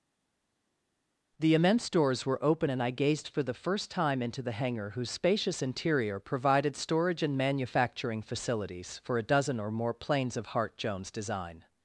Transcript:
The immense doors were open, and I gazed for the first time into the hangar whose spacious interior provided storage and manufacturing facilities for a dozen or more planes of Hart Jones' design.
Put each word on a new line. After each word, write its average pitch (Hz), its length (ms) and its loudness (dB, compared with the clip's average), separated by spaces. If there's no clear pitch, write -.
The 160 160 6
immense 185 340 4
doors 139 340 4
were 131 200 0
open, 156 260 2
and 131 140 0
I 123 80 0
gazed 143 400 0
for 151 120 -2
the 123 120 -2
first 196 360 -4
time 143 320 0
into 120 200 -4
the 120 100 -4
hangar 110 380 -2
whose 120 200 -6
spacious - 520 0
interior 127 580 0
provided 139 560 2
storage 165 460 -2
and 143 160 0
manufacturing 131 840 0
facilities 101 840 -6
for 123 120 0
a 117 60 0
dozen 139 340 2
or 107 140 -4
more 117 220 -2
planes 135 420 -2
of 110 120 -6
Hart 110 300 -2
Jones' 98 320 -4
design. 95 560 -6